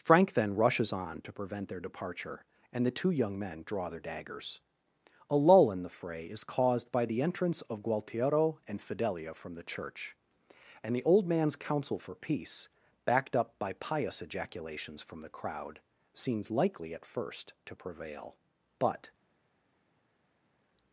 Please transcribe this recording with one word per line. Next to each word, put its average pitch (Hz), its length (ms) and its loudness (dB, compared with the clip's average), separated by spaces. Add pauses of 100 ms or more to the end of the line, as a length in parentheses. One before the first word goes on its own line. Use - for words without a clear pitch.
Frank 180 320 8
then 104 220 2
rushes 113 360 4
on 85 300 -6
to - 100 -12
prevent 101 380 -8
their 92 100 -8
departure, 90 640 -8 (300)
and 123 100 0
the 123 140 0
two 185 140 2
young 110 260 0
men 90 240 -6
draw 90 260 -4
their 82 120 -8
daggers. - 600 -10 (680)
A 143 60 2
lull 147 380 8
in 90 100 -4
the 87 60 -6
fray 82 360 -8
is 101 200 -10
caused 123 440 2
by 120 160 0
the 113 160 -2
entrance 175 420 -2
of 107 200 -8
Gualtiero 135 800 0
and 104 160 -8
Fidelia 92 520 -4
from 85 220 -12
the 82 80 -12
church; - 520 -10 (720)
and 117 100 0
the 123 80 0
old 180 240 6
man's 160 300 2
counsel 139 420 -2
for 90 180 -10
peace - 540 -4 (380)
backed 123 280 2
up - 240 0
by 98 140 -4
pious 127 480 -4
ejaculations 80 840 -8
from 80 200 -14
the 76 80 -14
crowd, 76 500 -8 (320)
seems 110 380 -2
likely 110 420 0
at 80 140 -12
first - 480 -8 (100)
to - 100 -14
prevail. 78 640 -12 (420)
But - 300 0 (1800)